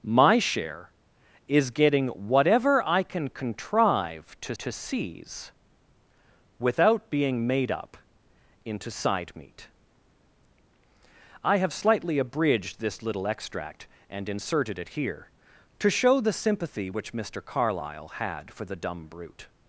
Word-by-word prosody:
My 130 - +7
share 225 - -3 0.5
is 140 -2 +4
getting 140 +1 +4
whatever 140 - +4
I 175 +4 +3
can 170 -5 -5
contrive 120 - 0
to - - -6
to - - -6
seize - - -7 1.1
without 165 - +3
being 135 -5 0
made 130 0 +1
up - - -6 0.7
into 105 -2 -7
Side - - -2
Meat." - - -18 1.8
I 200 - +4
have 185 -4 0
slightly 175 -6 +2
abridged 130 - 0
this 110 0 -5
little 100 -3 -3
extract 110 - -7 0.2
and 100 0 -8
inserted 105 - -2
it 85 - -9
here - - -5 0.5
to 205 - +4
show 255 +6 +5
the 220 -4 +1
sympathy 170 - -2
which 105 +4 -7
Mister 110 -3 -7
Carlyle 75 +1 -3
had - - -6
for - - -9
the 95 +1 -9
dumb 85 -1 -8
brute. 85 +2 -16
130 Hz, 125 wpm, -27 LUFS, -, 1.8 s, My